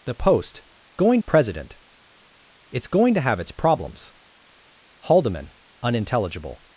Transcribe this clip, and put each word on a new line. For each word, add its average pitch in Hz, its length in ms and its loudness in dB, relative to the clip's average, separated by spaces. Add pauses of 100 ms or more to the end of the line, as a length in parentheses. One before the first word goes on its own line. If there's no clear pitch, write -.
The 127 100 -8
Post - 480 0 (300)
(going) 233 340 2
President. 85 500 0 (920)
It's 123 160 -6
going 233 260 4
to 190 80 2
have 120 180 0
its 85 120 -8
problems - 640 -2 (880)
Haldeman. 104 500 2 (320)
(unintelligible.) 101 800 -2 (140)